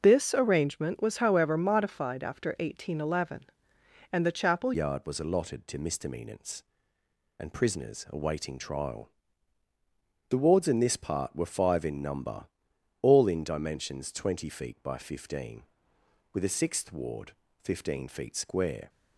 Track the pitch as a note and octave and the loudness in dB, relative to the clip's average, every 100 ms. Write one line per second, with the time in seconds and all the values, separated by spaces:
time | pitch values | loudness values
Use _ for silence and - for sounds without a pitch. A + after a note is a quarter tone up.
0 | G3+ C4+ - - A#3+ F3 C#3+ - D#3 - | 10 8 6 0 4 4 2 -2 -4 -2
1 | A3 - A#3 F#3 D#3 D#3+ F#3 G#3+ G3+ - | -2 0 2 4 4 2 2 2 0 -4
2 | C3+ C3 - - D#3+ - E3 - - D#3 | -6 -4 -8 -6 -6 -4 -6 -6 -6 -4
3 | D3+ F3 F3 - - _ _ _ _ - | -2 -2 -2 -8 -16 _ _ _ _ -20
4 | - F3+ E3+ - F#3 F3 B3+ A#3 D2 C#2 | -4 0 0 2 0 2 0 0 -2 -2
5 | D#2 D2 D2+ F2+ D#2+ C2+ - C#2 E2 - | -6 -6 -2 -2 -2 -12 -10 -6 -4 -4
6 | D2 A#1+ A1 - - - _ _ _ _ | -6 -8 -12 -14 -14 -14 _ _ _ _
7 | _ _ _ - - - A#2 F#2 A1+ G#1+ | _ _ _ -12 -12 0 0 0 -10 -12
8 | - D2 D2+ D#2 - C2 - C#2+ C#2+ A1+ | -10 -4 -2 -2 -6 -12 -6 -4 -4 -6
9 | A1+ _ _ _ _ _ _ _ _ _ | -16 _ _ _ _ _ _ _ _ _
10 | _ _ _ B2+ D3+ F#3+ E3+ A#2 B2 - | _ _ _ 4 6 6 6 4 4 0
11 | - C#2+ C2+ D2+ E2+ - F#2 F2 D#2 C#2+ | -2 -2 -2 -4 -4 2 2 4 0 -4
12 | C#2+ C#2+ A#1+ G1+ - _ _ _ _ _ | -4 -6 -6 -10 -14 _ _ _ _ _
13 | B2 C#3 G#2+ E2 D#2 D2+ D#2 D#2 - C2+ | 8 8 8 2 -2 -4 -4 -6 -8 -10
14 | C2+ - G2 F2+ D2+ - B1 - C#2 B1+ | -10 -4 -4 -2 -6 -8 -10 -8 -8 -8
15 | - C#2 - D2 A#1 A1 - _ _ _ | -10 -12 -8 -10 -10 -14 -20 _ _ _
16 | _ _ _ G2+ F#2 - E3 - - D#2+ | _ _ _ -4 -2 0 -2 -4 -8 -8
17 | A#1+ A1 G1+ _ _ _ - F2+ - C2+ | -8 -8 -12 _ _ _ -6 -4 -4 -6
18 | C2 - A#1+ - - F#2 F2+ A1+ - _ | -8 -10 -10 -8 -4 -2 -2 -2 -12 _
19 | _ | _